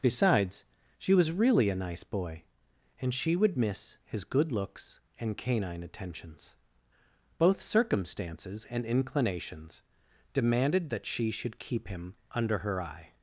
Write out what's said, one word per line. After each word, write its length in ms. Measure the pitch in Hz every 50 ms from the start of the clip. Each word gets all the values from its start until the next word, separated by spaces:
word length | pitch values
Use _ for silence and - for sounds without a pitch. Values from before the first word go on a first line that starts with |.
Besides, 640 | - 123 - - 202 190 151 107 98 92 - - - _ _ _ _ _ _
she 160 | _ - - 196
was 180 | 185 165 156
really 380 | 165 185 226 262 247 147 110 98
a 60 | 95
nice 280 | 92 92 90 85 - -
boy, 400 | _ - 101 90 85 82 82 _ _ _ _ _ _ _ _ _ _ _ _
and 120 | 131 127 123
she 220 | - - 160 170
would 240 | 180 208 208 170
miss 400 | 127 117 104 98 - - - - _ _
his 200 | _ - 104 95
good 280 | _ - 135 160 160
looks 480 | 127 104 98 - _ - - - - - _ _ _ -
and 180 | 117 110 104
canine 460 | - - 127 123 113 98 90 85 85
attentions. 720 | 85 82 - - 101 92 82 - - 85 76 - - - - _ _ _ _ _ _ _ _ _ _ _ _ _ _ _ _ _
Both 240 | 165 180 196 -
circumstances 1040 | - - - 214 233 - - 104 92 - - - 95 85 82 - - 92 98 107 - -
and 140 | 123 120 120
inclinations 1000 | 113 120 131 131 131 - 147 127 104 90 87 - - 82 78 80 80 - - _ _ _ _ _ _ _ _ _ _
demanded 580 | _ 107 113 120 120 120 131 147 160 190 175 139
that 160 | 120 98 -
she 240 | - - - 117 110
should 280 | 107 - - 117 113 _
keep 300 | - - 131 110 - -
him 260 | 95 87 87 92 - _ _ _ -
under 240 | 120 117 104 107 98
her 220 | - 104 95 92
eye. 280 | 87 76 - - - - _ _